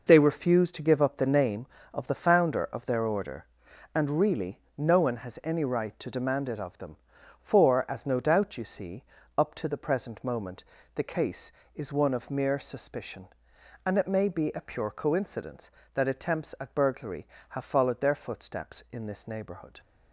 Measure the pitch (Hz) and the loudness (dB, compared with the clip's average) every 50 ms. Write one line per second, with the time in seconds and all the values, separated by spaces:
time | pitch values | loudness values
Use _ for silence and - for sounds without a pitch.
0 | _ - 170 156 147 147 143 - - 175 175 180 180 165 - - 147 156 156 139 | _ 10 10 10 10 6 2 2 2 4 6 6 4 2 -2 -2 2 2 4 4
1 | 147 135 - - 135 131 139 143 139 117 101 107 127 _ - - - - - 143 | 4 0 2 0 0 2 4 4 2 2 -2 -6 -8 _ -18 -20 -20 -10 -10 -10
2 | 131 - 135 - - 175 170 175 175 165 120 98 80 - - 117 - - 120 113 | -4 -4 -6 0 4 4 4 4 4 2 0 -2 -2 -2 -6 -8 -4 -2 -2 0
3 | 113 110 107 101 95 73 65 82 - _ _ _ _ - - - - _ _ 160 | 0 0 -2 -4 -6 -6 -10 -12 -14 _ _ _ _ -20 -20 -20 -20 _ _ -2
4 | 147 143 147 156 196 214 170 113 92 90 - _ _ _ _ - 147 156 175 185 | 0 0 2 2 2 2 2 -2 -4 -6 -6 _ _ _ _ -2 2 4 4 6
5 | 165 131 120 113 - 127 - - - 160 160 170 151 127 127 117 110 104 - _ | 4 2 0 -2 -8 -10 -12 -8 -4 -4 -2 -2 0 0 0 -2 -2 -4 -8 _
6 | - 127 113 131 127 131 131 139 143 131 113 104 98 87 - _ 95 78 76 _ | -12 -6 -4 -4 -2 -2 -2 -2 -2 -4 -4 -6 -6 -10 -10 _ -14 -14 -14 _
7 | _ _ _ - - - - _ _ - - 202 170 135 123 127 - - 127 117 | _ _ _ -20 -20 -20 -20 _ _ 4 6 6 8 8 6 4 0 -2 -6 -6
8 | - 139 131 123 - 151 160 190 202 - - 127 110 - - - 101 87 90 123 | -2 -2 -2 0 2 4 4 4 2 0 -6 -10 -8 -8 -8 -8 -8 -10 -10 -12
9 | _ _ - - - _ _ - 151 - - - - 151 147 131 - - 139 123 | _ _ -20 -20 -20 _ _ 0 0 0 0 -4 -4 -4 -4 -4 -2 -2 -2 -2
10 | - 127 110 - - 127 120 117 101 92 92 - - _ - - - _ _ - | -2 -8 -10 -8 -6 -4 -4 -4 -4 -6 -10 -12 -20 _ -20 -20 -20 _ _ -6
11 | 147 - - 180 151 101 - - - - _ - _ _ _ - 147 - 139 143 | -6 -4 -2 -2 -2 -2 -2 -6 -8 -10 _ -18 _ _ _ -10 -10 -4 0 0
12 | 147 139 131 120 - - 143 139 139 139 139 139 - - - 123 - - - 120 | 2 2 0 -2 -4 -4 -4 -2 0 0 -2 -2 -4 -8 -6 -8 -8 -8 -8 -10
13 | - - - 95 95 - _ _ _ _ _ - - - - - _ 185 185 202 | -10 -10 -14 -14 -16 -20 _ _ _ _ _ -20 -20 -20 -20 -6 _ 0 0 0
14 | - - 196 190 202 202 - 165 156 151 - 156 _ - - 127 110 107 - - | 0 2 0 0 0 0 0 -2 -2 -2 -4 -6 _ -8 -6 -4 -4 -4 -6 -2
15 | - 151 151 185 202 - - - - 78 69 - - - _ - - _ _ 135 | -2 0 0 0 -2 -4 -6 -8 -8 -8 -14 -14 -16 -16 _ -20 -20 _ _ -2
16 | 131 135 131 - - - 165 156 151 - - _ 135 - _ 151 139 135 127 - | 0 0 -2 -4 -2 -4 -4 -4 -4 -10 -10 _ -12 -6 _ 2 2 2 0 -2
17 | - 107 87 78 - _ - - - _ - 131 - - - 139 127 127 120 _ | -8 -8 -8 -8 -10 _ -20 -20 -20 _ -10 -10 -8 0 2 2 2 2 0 _
18 | 139 143 147 - - - 110 - - - - 98 76 _ - - - _ - 120 | 0 0 0 0 -4 -10 -8 -8 -8 -8 -8 -8 -8 _ -14 -16 -14 _ -10 -8
19 | 110 104 101 - - - 110 110 101 - 87 - - - _ - _ _ _ _ | -8 -8 -8 -8 -8 -8 -10 -10 -10 -12 -14 -14 -16 -20 _ -20 _ _ _ _
20 | _ _ | _ _